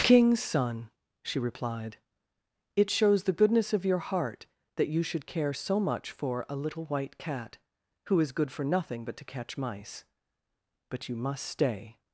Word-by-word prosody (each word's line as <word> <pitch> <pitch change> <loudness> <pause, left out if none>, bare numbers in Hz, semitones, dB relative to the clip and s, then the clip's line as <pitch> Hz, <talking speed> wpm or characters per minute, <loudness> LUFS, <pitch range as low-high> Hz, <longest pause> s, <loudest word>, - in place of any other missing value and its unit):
"King's 240 -1 +9
son," 120 - -1 0.3
she - - -2
replied, 115 -2 -4 0.8
"it 205 0 +5
shows 205 -3 +5
the 195 - +3
goodness 215 +3 +4
of 205 -3 +1
your 185 -1 +3
heart 170 - -3 0.3
that - - +1
you 165 +2 +1
should 165 -3 -4
care 150 -4 -1
so 195 +9 0
much 200 - -1
for 125 -3 -3
a 140 - -4
little 155 +3 -5
white 140 -2 -4
cat, 130 -8 -7 0.5
who 190 - +4
is 155 -5 +1
good 150 -2 0
for 145 - -4
nothing 140 -8 -1
but - - -7
to - - -13
catch 130 -3 -8
mice; 120 -7 -7 0.8
but 130 +2 -7
you 125 - -3
must 135 +4 -4
stay." 115 -5 -2
145 Hz, 175 wpm, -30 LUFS, 125-185 Hz, 0.8 s, King's